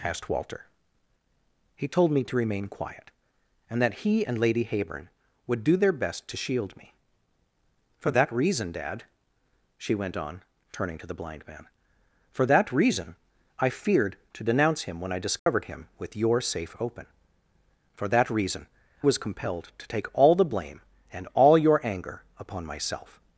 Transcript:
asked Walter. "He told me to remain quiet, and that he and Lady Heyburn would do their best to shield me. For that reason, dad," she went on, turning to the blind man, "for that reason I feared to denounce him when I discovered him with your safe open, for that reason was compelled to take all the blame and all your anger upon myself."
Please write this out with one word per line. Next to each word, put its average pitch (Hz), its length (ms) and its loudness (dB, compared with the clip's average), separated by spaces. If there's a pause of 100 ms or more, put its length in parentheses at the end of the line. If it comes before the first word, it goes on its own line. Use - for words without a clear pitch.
asked - 260 -6
Walter. - 380 -6 (1080)
"He 143 120 -6
told 170 240 4
me 139 140 2
to - 100 -8
remain 101 320 -2
quiet, - 440 -12 (580)
and 117 120 0
that 120 240 0
he 214 200 2
and 120 140 -4
Lady 117 260 4
Heyburn 85 440 -4 (380)
would 120 160 -2
do 156 140 4
their 196 140 4
best 104 360 -6
to - 100 -10
shield 117 380 -4
me. - 200 -20 (1040)
For 151 120 0
that 127 200 2
reason, 123 400 0
dad," 82 320 -10 (760)
she - 160 -4
went 98 240 -4
on, 82 260 -10 (280)
turning 87 260 -6
to 85 100 -16
the 85 60 -10
blind 80 340 -12
man, 76 200 -18 (640)
"for 131 160 0
that 160 240 4
reason 113 440 0 (440)
I 127 100 2
feared 127 480 0 (160)
to - 100 -12
denounce 147 400 2
him 85 160 -8
when 92 120 -6
I 92 80 -2
discovered 107 460 -2
him 78 220 -14 (120)
with - 160 -10
your 113 260 2
safe 85 400 -6
open, 113 240 -8 (880)
for 104 140 -4
that 117 240 4
reason 104 360 -2 (320)
was 139 180 2
compelled 92 600 -6
to - 100 -18
take 107 260 -4
all 151 220 8
the 190 80 4
blame 87 380 -6 (300)
and 92 220 -10
all 147 240 8
your 151 260 4
anger 98 380 -6 (160)
upon 90 260 -10
myself." - 560 -8 (180)